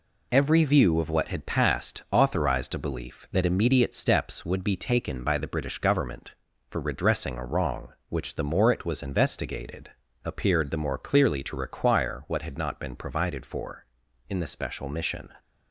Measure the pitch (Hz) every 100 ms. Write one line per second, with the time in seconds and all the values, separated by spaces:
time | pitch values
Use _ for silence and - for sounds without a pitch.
0 | _ _ _ 131 143 165 147 143 98 80
1 | 80 80 - 90 - 131 113 62 - -
2 | - 110 135 90 69 65 64 78 73 64
3 | 60 - - 95 87 92 117 127 117 -
4 | - 90 - - - 92 95 95 - 123
5 | - 65 64 76 76 80 65 - 98 98
6 | 65 57 - _ _ _ _ 85 73 71
7 | 95 110 - 60 62 80 82 57 57 _
8 | _ 82 - - 73 85 113 117 87 76
9 | 69 78 135 - 69 62 58 - - _
10 | _ _ 78 - 101 85 71 78 73 67
11 | - 143 127 71 65 67 65 - 123 107
12 | 60 58 - 80 73 69 76 - 67 60
13 | 69 78 87 71 - 69 55 - _ _
14 | _ _ _ 98 80 - 65 - 69 78
15 | - - - - _ _ _